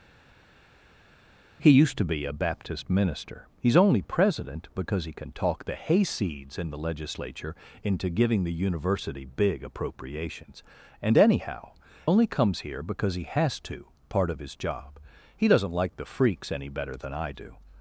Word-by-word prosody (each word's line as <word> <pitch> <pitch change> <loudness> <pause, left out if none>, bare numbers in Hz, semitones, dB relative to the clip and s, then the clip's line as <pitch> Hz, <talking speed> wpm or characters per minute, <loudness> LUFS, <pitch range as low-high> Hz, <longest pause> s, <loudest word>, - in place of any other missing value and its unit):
He - - +8
used 145 +1 +7
to 105 - +2
be 80 -3 -2
a 70 - -4
Baptist 75 - -4
minister. 95 -4 -1
He's 120 +4 +5
only 190 +2 +7
President 155 - 0
because 95 -1 -2
he 80 - -9
can - - -12
talk - - -2
the - - -5
hayseeds 95 - -1
in 85 -3 -4
the 75 - -9
Legislature 80 0 -6 0.3
into 95 -2 -1
giving 110 +1 +2
the 85 - -3
University 85 -5 -2
big 95 +10 0
appropriations. 75 +5 -8 0.4
And - - +5
anyhow, - - +3 0.3
only 210 +9 +6
comes 110 - +1
here - - -8
because 95 -3 -2
he 90 - -5
has 145 - 0
to - - -11 0.2
part 95 -3 +1
of 80 -4 -6
his 70 -2 -11
job. 70 0 -7 0.4
He 220 +3 +3
doesn't 100 - +5
like 90 0 -2
the - - -9
freaks - - 0
any 70 0 -5
better 70 - -6
than 65 - -9
I 75 -1 -5
do. - - -16
90 Hz, 160 wpm, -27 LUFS, 75-110 Hz, 0.4 s, He